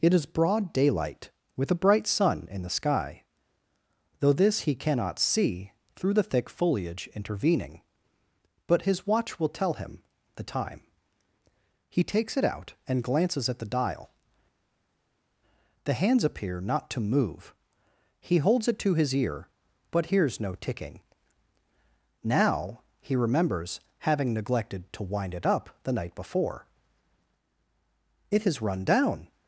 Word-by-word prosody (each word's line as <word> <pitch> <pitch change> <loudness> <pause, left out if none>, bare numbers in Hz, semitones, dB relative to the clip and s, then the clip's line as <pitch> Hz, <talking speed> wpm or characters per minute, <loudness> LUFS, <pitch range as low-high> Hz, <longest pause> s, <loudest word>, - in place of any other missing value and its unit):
It 170 +2 +6
is 165 -5 +3
broad 170 +5 +1
daylight, 135 -1 +1 0.3
with 135 +1 -2
a 175 -2 +1
bright 210 +2 +5
sun 195 -4 +2
in 95 -1 -7
the 90 0 -3
sky; - - -1 1.0
though 140 0 +6
this 205 +8 +4
he 150 - +1
cannot 135 -1 -1
see 100 - +2 0.2
through 195 +2 0
the 210 - +5
thick 125 -9 -1
foliage 95 - -2
intervening. 105 - -1 0.8
But 175 +3 +3
his 190 0 +1
watch 225 +2 0
will 155 -2 +1
tell 170 +1 -1
him - - -11 0.3
the - - -8
time. - - -6 1.0
He 180 - +3
takes 220 +7 -1
it 270 - +4
out - - -5 0.2
and 130 -2 0
glances 145 -1 +1
at 125 - -4
the 115 - -8
dial. 125 +3 -3 1.7
The 140 - 0
hands 230 - +4
appear 95 -11 -2
not 125 +11 -2
to 130 - -3
move! 110 - -1 0.6
He 175 - +2
holds 220 - +3
it 230 -3 +2
to 195 -3 +2
his 155 -4 +2
ear, 125 - -1 0.4
but 170 +1 0
hears 175 - +3
no 100 -4 -4
ticking. 95 - -8 1.2
Now, - - +1 0.2
he 135 - -2
remembers 120 - +1 0.2
having 145 -5 +1
neglected 110 -4 -3
to - - -8
wind 100 -2 -4
it 90 - -8
up - - +1
the - - -2
night 85 0 -3
before. - - -3 1.6
It 210 +1 +2
has 155 - 0
run 95 -3 -2
down! - - +3
145 Hz, 140 wpm, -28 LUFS, 110-180 Hz, 1.7 s, It